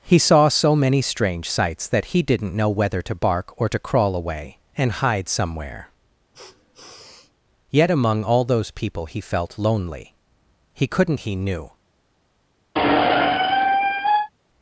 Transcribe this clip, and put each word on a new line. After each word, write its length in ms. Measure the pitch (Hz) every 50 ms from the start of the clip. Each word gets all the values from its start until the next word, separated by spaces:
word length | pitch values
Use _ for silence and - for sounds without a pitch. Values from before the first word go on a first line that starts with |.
| _
He 160 | - 180 160
saw 300 | - - 175 151 151 151
so 260 | - - - 151 151
many 260 | 151 139 131 135 139
strange 480 | 127 - - - 113 95 87 85 82 -
sights 380 | - - 101 87 80 - -
that 180 | - - 107 -
he 160 | - - 180
didn't 340 | 151 - 127 98 107 95 80
know 140 | 107 107 107
whether 320 | 101 101 104 101 - 92 -
to 120 | - 101
bark 380 | 87 - 101 87 87 - - -
or 120 | - 120 107
to 100 | - 110
crawl 360 | - - - 127 107 101 92
away 420 | 87 85 85 82 76 73 67 - _ _ _ _
and 180 | - 139 120 104
hide 360 | - 139 127 113 98 92 -
somewhere. 640 | - - 101 82 82 78 73 69 57 107 - - _ _ _ _ _ _ _ _ _ - - - _ _ _ _ _ - - - - - - - - - _ _ _ _ _ _ _ _ _ _
Yet 200 | - 139 165 175
among 340 | 180 143 120 110 107 107 104
all 200 | 95 120 123 123
those 280 | 117 127 113 104 -
people 340 | - - 120 101 - 87 82
he 140 | - - 107
felt 380 | - - - 87 87 - - -
lonely. 560 | 104 110 113 104 90 85 73 65 55 - _ _ _ _ _ _ _ _ _ _ _ _ _
He 140 | - 143 -
couldn't 320 | - - 185 170 151
he 200 | 123 - 113 98
knew. 360 | 92 95 98 92 82 76 - _ _ _ _ _ _ _ _ _ _ _ _ _ _ _ _ _ _ _ _ _ - - - - - 719 740 - 719 719 - - - 740 762 784 784 784 784 784 784 807 784 784 807 807 831 831 831 831 855 _ _ _ _ _ _